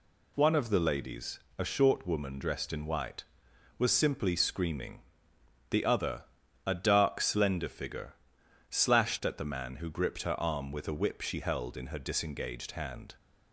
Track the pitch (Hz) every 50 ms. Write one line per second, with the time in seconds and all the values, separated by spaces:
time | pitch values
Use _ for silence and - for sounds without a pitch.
0 | _ _ _ _ _ _ _ 139 147 156 165 151 120 113 104 90 82 80 73 71
1 | 64 65 58 57 58 - - - - _ - - 92 - - - 135 135 127 -
2 | - 90 85 76 71 67 69 69 78 80 73 - - - 80 76 76 78 80 73
3 | 65 57 - - - _ _ _ _ - _ - - - _ - 120 123 - -
4 | - 147 139 - 110 92 87 85 - - - - 90 85 78 67 57 52 52 50
5 | - - _ _ _ _ _ _ - - _ _ _ _ - 107 - 113 123 107
6 | 85 69 60 58 - - _ _ _ _ _ _ _ 98 95 90 - 107 101 104
7 | 101 98 - - - - - 107 101 98 95 85 80 73 - - 69 65 - 57
8 | 50 - - _ _ _ _ _ _ _ _ _ _ _ - - - - 120 117
9 | 107 - - - - 92 - - 80 76 69 65 64 64 64 65 82 82 80 87
10 | 90 82 - - - 87 - - 82 82 78 71 69 69 71 76 - - 76 76
11 | 98 101 - - - - - 78 - 85 78 67 62 62 - - 64 69 78 73
12 | 67 - 73 - - 80 71 64 65 64 62 60 - - - 82 76 67 62 57
13 | 55 52 - _ _ _ _ _ _ _